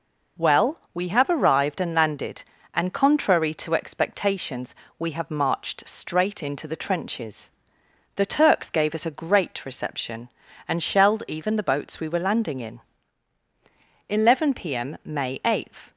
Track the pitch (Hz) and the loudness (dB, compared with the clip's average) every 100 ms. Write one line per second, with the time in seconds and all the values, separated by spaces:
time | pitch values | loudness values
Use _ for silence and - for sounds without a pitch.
0 | _ _ _ - 165 147 247 330 _ 175 | _ _ _ 0 4 6 4 -2 _ -6
1 | 180 214 269 330 175 139 147 - 175 165 | 0 2 2 4 4 4 2 -2 -2 2
2 | 156 147 110 - - _ _ - 180 - | 2 0 -6 -8 -18 _ _ -4 -4 2
3 | 277 302 - 175 156 160 - 160 - - | 4 4 4 2 2 -4 -2 -2 -2 -2
4 | - - 202 196 - 123 123 - - _ | -4 0 -2 -2 -6 -6 -8 -14 -20 _
5 | 165 151 160 151 139 123 - - - - | -6 -4 -6 0 0 0 -4 -8 -6 -6
6 | - 175 190 - 143 143 143 156 - 143 | -2 0 0 -4 -6 -8 -8 -10 -2 -4
7 | - - 113 - - _ _ _ _ _ | -2 -8 -8 -10 -16 _ _ _ _ _
8 | _ - 196 - 311 - - 165 156 160 | _ -4 -2 4 4 4 0 0 -2 -2
9 | 170 147 165 202 175 - 135 - - - | -6 -8 2 2 2 -8 -8 -6 -6 -6
10 | - 113 123 _ _ - - 165 - 196 | -8 -8 -10 _ _ -16 -4 -4 0 4
11 | 196 214 - 156 214 214 175 139 - - | 4 4 -4 -6 -2 -2 0 -2 -2 -8
12 | 160 170 180 226 202 131 113 120 _ _ | -4 -2 0 0 -2 -6 -8 -12 _ _
13 | _ _ _ _ _ _ _ _ _ _ | _ _ _ _ _ _ _ _ _ _
14 | - 214 220 262 302 254 170 123 123 160 | -4 2 4 4 2 0 -2 -4 -4 -8
15 | - 151 131 131 - 175 - - - | -6 -4 -2 -2 0 0 -4 -18 -20